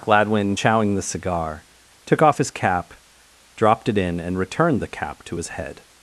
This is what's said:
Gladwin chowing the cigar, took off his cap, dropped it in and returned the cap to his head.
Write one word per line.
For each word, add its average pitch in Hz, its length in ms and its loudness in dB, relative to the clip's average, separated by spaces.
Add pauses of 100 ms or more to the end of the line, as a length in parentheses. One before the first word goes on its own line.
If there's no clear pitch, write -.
Gladwin 104 540 2
chowing 110 420 2
the 92 80 -2
cigar, 82 640 -6 (400)
took - 180 2
off 151 140 6
his 139 140 -2
cap, - 460 -4 (600)
dropped 110 320 2
it 107 100 0
in 87 220 0
and 90 180 -4
returned 120 440 0
the 78 60 -6
cap - 360 -10
to 87 140 -10
his 85 140 -8
head. 71 340 -12 (180)